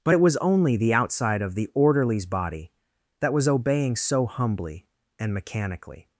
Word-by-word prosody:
But 165 +3 +5
it 175 - +5
was 175 -3 +5
only 180 -9 +2
the 115 +1 +1
outside 110 -3 +1
of 95 -2 -6
the 110 -1 -4
orderly's 135 -9 +3
body 85 -3 -6 0.5
that - - 0
was 150 -1 +2
obeying 140 -2 +1
so 130 +3 +1
humbly 100 -9 -5 0.3
and 110 -2 -4
mechanically. 100 -2 -8
115 Hz, 165 wpm, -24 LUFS, 100-140 Hz, 0.5 s, But